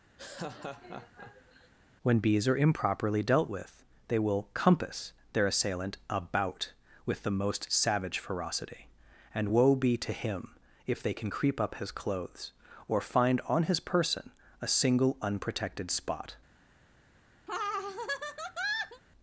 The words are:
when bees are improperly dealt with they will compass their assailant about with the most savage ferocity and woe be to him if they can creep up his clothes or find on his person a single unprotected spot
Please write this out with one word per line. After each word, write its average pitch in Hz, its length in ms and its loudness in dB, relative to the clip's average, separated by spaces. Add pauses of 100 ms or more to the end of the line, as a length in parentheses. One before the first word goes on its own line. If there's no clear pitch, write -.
(2000)
when 117 180 4
bees 104 280 4
are 131 80 4
improperly 107 680 2
dealt 127 280 2
with - 340 -10 (240)
they 113 100 0
will 104 360 0
compass - 580 2 (220)
their 107 120 4
assailant 95 520 -2 (100)
about 95 640 -2 (320)
with - 200 -4
the 110 60 0
most 101 400 -2
savage 101 500 0
ferocity - 680 -6 (460)
and 107 180 0
woe 127 260 6
be 127 220 2
to - 160 -6
him 101 420 -6 (300)
if - 160 -4
they 104 120 -2
can 104 180 -4
creep 139 320 0
up - 140 -2
his - 160 -8
clothes - 600 -6 (360)
or 107 120 2
find 127 420 4
on 160 280 0
his 180 100 2
person - 520 -2 (280)
a 120 60 -8
single 131 560 2
unprotected 101 720 -4
spot - 440 -6 (2750)